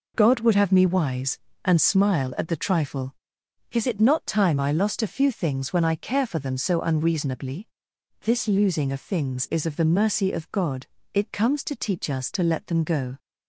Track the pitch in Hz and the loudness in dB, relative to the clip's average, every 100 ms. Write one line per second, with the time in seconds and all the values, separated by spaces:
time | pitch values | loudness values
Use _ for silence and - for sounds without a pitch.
0 | _ - 220 247 226 196 196 185 185 180 | _ 2 4 4 2 2 4 4 4 2
1 | 143 127 135 - - - - 170 - 190 | 0 -2 -6 -8 -14 -6 2 2 2 2
2 | 202 165 131 - 170 165 - 170 147 139 | 2 2 0 -4 -4 -4 0 0 0 -4
3 | 131 _ _ _ _ _ _ 233 247 202 | -8 _ _ _ _ _ _ -4 -2 2
4 | 226 311 - 208 190 139 139 151 208 - | 2 2 0 2 2 2 0 0 -2 -2
5 | 208 - 277 - 160 135 131 175 165 165 | -6 0 -2 0 -4 -2 -2 0 0 -2
6 | - 277 254 165 135 131 - 170 165 156 | -2 -2 -2 -4 -4 -4 -2 -2 0 0
7 | 160 160 139 127 131 147 - _ _ _ | 0 0 -4 -4 -6 -8 -12 _ _ _
8 | _ _ - 233 - 196 202 160 139 135 | _ _ -2 -2 0 2 2 0 -2 -4
9 | - 175 139 127 - 165 160 147 160 180 | -4 -2 -2 -4 -4 -2 -2 0 2 2
10 | 214 - 190 - - 202 170 131 - _ | 2 0 -2 -2 -4 -2 -2 -4 -10 _
11 | _ 196 208 - 226 285 - 269 - 185 | _ -4 -4 -2 0 0 -4 -6 -4 -4
12 | - 135 - - 170 165 - 165 160 156 | -2 -4 -4 -2 0 0 0 -2 0 -2
13 | 127 131 _ _ | -2 -8 _ _